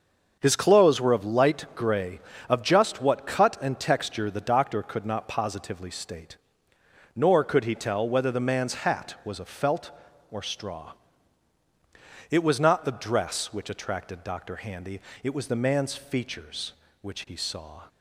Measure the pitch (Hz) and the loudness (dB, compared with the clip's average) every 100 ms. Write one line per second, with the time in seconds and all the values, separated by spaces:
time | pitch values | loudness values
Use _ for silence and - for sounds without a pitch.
0 | _ _ _ _ 143 - - 208 175 135 | _ _ _ _ 0 2 8 8 8 6
1 | 127 117 101 117 139 156 - - 117 104 | 2 2 2 4 4 2 -10 -4 0 0
2 | 92 98 - - - 123 117 185 214 - | -2 -10 -18 -20 0 0 6 4 4 2
3 | 135 123 - - 214 - 135 127 - 139 | 0 0 -4 4 4 4 -6 -4 0 0
4 | - - 104 101 - 123 139 110 - 113 | 0 -4 -4 -4 2 2 2 -4 -4 -6
5 | 101 110 - - 107 98 - 90 92 - | -4 -6 -4 -4 -4 -6 -10 -12 -10 -12
6 | - 85 85 - _ _ _ _ _ _ | -12 -14 -16 -20 _ _ _ _ _ _
7 | _ - 160 175 139 143 117 110 117 101 | _ 0 4 4 4 0 0 -4 -2 -2
8 | 117 127 131 123 127 131 127 - 180 143 | 0 0 0 -2 -2 -2 -4 -4 -2 -4
9 | - - 104 101 90 - 143 160 - - | -8 -14 -12 -10 -12 -2 -2 -2 -8 -20
10 | - _ _ 107 - - 104 82 78 - | -20 _ _ -12 -10 -10 -10 -10 -14 -20
11 | _ _ _ _ _ _ _ _ _ - | _ _ _ _ _ _ _ _ _ -20
12 | - - - 160 160 135 156 175 143 113 | -20 -20 0 2 4 4 4 4 -2 -6
13 | 107 117 85 - - 104 - 101 - 92 | 0 0 0 -6 -6 -8 -8 -10 -6 -6
14 | - 87 95 87 - 92 110 90 90 98 | -8 -12 -8 -10 -10 -12 -10 -10 -10 -12
15 | - - 151 143 120 120 127 143 139 - | -14 -8 -6 -6 -4 0 0 0 -2 -8
16 | - 131 117 - 78 - - _ _ _ | -4 -4 -4 -12 -12 -12 -12 _ _ _
17 | 101 92 - 87 - 92 78 78 - _ | -12 -12 -14 -10 -8 -8 -12 -18 -20 _